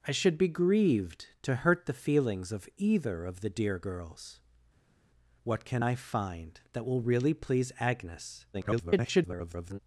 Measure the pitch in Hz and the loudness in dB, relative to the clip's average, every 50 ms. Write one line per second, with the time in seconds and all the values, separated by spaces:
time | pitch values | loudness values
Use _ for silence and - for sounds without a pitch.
0 | - - 139 - - 190 160 156 190 175 156 - 175 180 202 220 208 175 127 104 | -4 -4 -4 2 2 2 4 4 0 0 2 2 2 4 4 6 6 6 4 4
1 | 92 87 - - - - _ _ - - 131 123 - 170 175 175 _ - 131 - | 0 -4 -10 -16 -20 -20 _ _ -2 -2 -2 2 4 4 4 4 _ -8 -8 -4
2 | - - 147 147 135 117 101 92 92 90 110 98 - - _ - 196 208 220 196 | 0 4 4 4 4 4 0 -2 -4 -6 -8 -8 -8 -12 _ -2 2 2 2 2
3 | 139 113 90 82 85 92 90 90 101 104 - - 110 101 98 87 - 98 90 87 | 2 0 -4 -2 -4 -6 -8 -4 -6 -6 -2 0 0 0 0 -2 -4 -6 -6 -6
4 | 87 80 - - - - - - _ _ _ _ _ _ _ _ _ _ _ _ | -8 -12 -14 -16 -18 -18 -20 -20 _ _ _ _ _ _ _ _ _ _ _ _
5 | _ _ _ _ _ _ _ _ _ 123 113 - - - 127 123 120 120 123 123 | _ _ _ _ _ _ _ _ _ -4 -4 -4 -4 -4 -2 0 2 0 0 -2
6 | - - - 113 101 95 87 82 80 80 - - _ _ - 127 113 127 127 127 | -4 -4 -2 -2 -2 -2 -6 -10 -12 -14 -16 -20 _ _ -10 -8 -4 -2 -2 0
7 | 113 120 120 120 127 151 160 - - - 131 127 127 127 - - 120 123 123 123 | 2 2 2 4 4 2 0 0 -2 0 0 0 0 -2 -4 -2 0 0 0 -2
8 | - 87 85 - - - - - - _ - 98 92 - 110 117 82 82 - 180 | -6 -14 -14 -14 -16 -16 -18 -18 -20 _ -8 -6 -2 0 -2 -2 2 2 2 2
9 | 120 - - 190 170 - 90 87 87 82 - 87 87 - 98 101 _ | 2 2 2 2 2 2 -4 -6 -8 -6 -8 -10 -8 -8 -12 -12 _